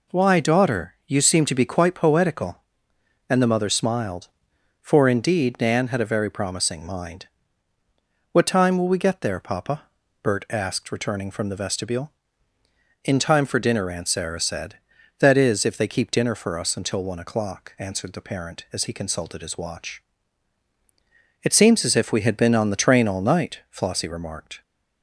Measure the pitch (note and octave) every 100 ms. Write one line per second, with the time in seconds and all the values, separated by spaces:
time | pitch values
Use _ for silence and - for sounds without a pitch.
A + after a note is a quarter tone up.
0 | _ F3+ F#3+ F3+ D3+ E3 F#3 G2+ D#2+ _
1 | _ C#3 C#3 D#3+ D3 C3 A#2+ - F3 -
2 | E3 D3+ F3+ - F2+ - _ _ _ _
3 | _ _ _ B2+ A#2+ A2 G#2 - A#2 A#2
4 | G#2+ F2+ - _ _ _ _ _ - D#3
5 | C3 B2 C3 F3+ B2 A#2+ A#2 A#2+ B2+ B2
6 | G#2+ A2 G#2 - F#2+ F#2 - E2 E2 F#2+
7 | F2 E2+ - _ _ _ _ _ _ _
8 | _ _ _ F3+ E3+ F#3+ F#3 F3+ F3+ F#3
9 | F#3+ - - F2+ - F#2 - D3 _ _
10 | _ _ A2+ G2 - A2 F#2+ - - G2
11 | - G2+ G2 - G#2 G2 F#2+ - A2 A#2+
12 | D3 _ _ _ _ _ _ _ _ _
13 | - C#3 - D3+ C#3 B2 A#2+ A#2 F#2 F2
14 | E2+ - E2 E2 - D#2+ E2 - _ _
15 | _ _ C#3+ C3+ C3 G#2 A#2 - A2 -
16 | A2+ - A#2+ G#2 - E2+ E2+ - F#2 G2+
17 | F#2 F2 E2+ A2+ G#2 F2+ - - G2 G2
18 | F#2 G2+ - G2 E2+ E2 - G#2 - -
19 | G2+ - E2 D#2+ D#2+ - E2+ E2 - -
20 | _ _ _ _ _ _ _ _ _ _
21 | _ _ _ _ - - G#3+ A3+ C3 A#2
22 | - A2+ A2 G#2 A#2 A#2 G#2+ G2+ - B2+
23 | A2 F#2+ G2+ E3+ C3+ - _ - G2 F2
24 | E2+ E2+ E2 D#2 _ - _ _ _ _